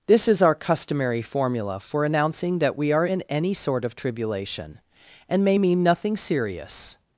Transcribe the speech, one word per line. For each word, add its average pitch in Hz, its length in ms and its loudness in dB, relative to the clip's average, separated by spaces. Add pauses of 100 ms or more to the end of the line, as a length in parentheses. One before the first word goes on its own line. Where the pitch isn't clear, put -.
This 214 200 6
is 208 140 4
our 160 140 6
customary 135 640 -2
formula 113 580 -2
for 147 260 -4
announcing 156 540 0
that 143 160 0
we 147 160 0
are 156 140 2
in 185 240 -2
any 165 240 -2
sort 127 320 -2
of 117 100 -6
tribulation, 101 840 -6 (500)
and 190 160 2
may 196 140 4
mean 180 260 4
nothing 175 320 2
serious. 107 800 -6 (240)